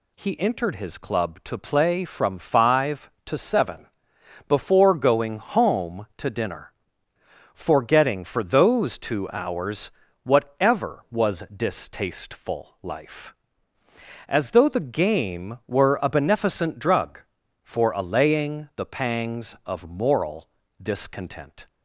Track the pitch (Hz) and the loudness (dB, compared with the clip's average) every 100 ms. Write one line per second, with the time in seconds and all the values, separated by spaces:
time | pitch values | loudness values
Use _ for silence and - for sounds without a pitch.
0 | _ _ 202 - 196 240 233 107 92 - | _ _ -6 -2 -2 -2 -4 -4 -8 -10
1 | - 95 85 80 - 117 - 143 165 175 | -2 0 0 -6 -10 -10 0 2 2 0
2 | 180 - 110 92 - 120 117 131 139 147 | -6 -2 -2 -2 0 4 6 4 0 -6
3 | - _ - 151 - 214 - - - _ | -12 _ -8 -8 0 0 0 -4 -20 _
4 | _ _ _ - _ 143 - 190 196 170 | _ _ _ -20 _ 0 4 6 6 6
5 | 127 113 113 110 - 220 233 113 85 90 | 2 2 0 -6 -2 2 2 2 -4 -10
6 | 107 - 139 113 110 80 - _ _ _ | -14 -8 -6 -4 -6 -6 -14 _ _ _
7 | _ _ _ _ _ _ - 143 120 156 | _ _ _ _ _ _ 2 2 6 4
8 | 139 95 87 120 90 135 190 247 147 - | 4 -2 -4 -6 2 4 4 2 -2 -6
9 | - 107 95 - 90 87 95 107 - _ | -6 -6 -4 -6 -6 -4 -4 -6 -10 _
10 | _ _ 120 139 - _ 196 226 85 - | _ _ 2 2 2 _ 0 2 -4 -10
11 | _ 117 107 95 98 101 113 - - - | _ 0 0 0 -12 -4 -4 -4 -12 -6
12 | 95 - - - - 76 - _ 90 78 | -6 -6 -16 -12 -8 -8 -10 _ -12 -12
13 | 78 - - _ _ _ _ _ _ - | -14 -20 -20 _ _ _ _ _ _ -20
14 | - - - 147 139 233 294 202 139 117 | -20 -20 0 0 4 4 4 0 -4 -2
15 | 196 208 101 87 92 120 - 127 135 139 | 0 0 -2 -6 -10 -12 -2 2 4 2
16 | 139 151 143 208 196 - 165 143 147 175 | 0 0 0 0 -2 -2 -6 -4 0 0
17 | 78 - _ _ _ _ _ 117 113 87 | 0 -12 _ _ _ _ _ 0 0 0
18 | 90 110 151 156 147 151 147 - 98 - | -2 2 2 2 -4 -8 -12 -10 -10 -6
19 | 127 117 117 117 113 - - 90 82 87 | -4 -2 -4 -6 -10 -14 -10 -10 -8 -4
20 | 120 135 78 78 _ _ _ _ 101 104 | 0 0 -2 -8 _ _ _ _ -6 -6
21 | - - 90 - 71 - - _ | -6 -10 -12 -14 -18 -20 -20 _